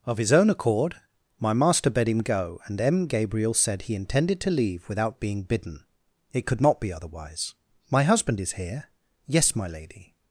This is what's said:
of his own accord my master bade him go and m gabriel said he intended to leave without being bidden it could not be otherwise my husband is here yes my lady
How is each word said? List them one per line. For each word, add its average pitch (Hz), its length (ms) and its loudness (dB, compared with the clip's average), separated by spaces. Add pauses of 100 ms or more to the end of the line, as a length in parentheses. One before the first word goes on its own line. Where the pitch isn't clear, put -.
of 117 120 -2
his 107 160 2
own 196 160 6
accord 123 460 0 (440)
my 107 140 0
master 143 360 4
bade 117 180 2
him 113 140 2
go 95 440 -2
and 101 140 -6
m 165 280 2
gabriel 110 460 0
said 101 300 0
he 113 120 -4
intended 151 460 0
to 196 100 -2
leave 107 380 -2
without 107 300 -2
being 101 240 -4
bidden 85 420 -6 (480)
it 127 120 -2
could 123 160 0
not 143 180 4
be 98 140 -6
otherwise 80 640 -12 (340)
my 139 140 2
husband 151 360 2
is 92 140 -6
here 95 360 -10 (380)
yes - 280 2
my 101 120 -2
lady 82 460 -16 (160)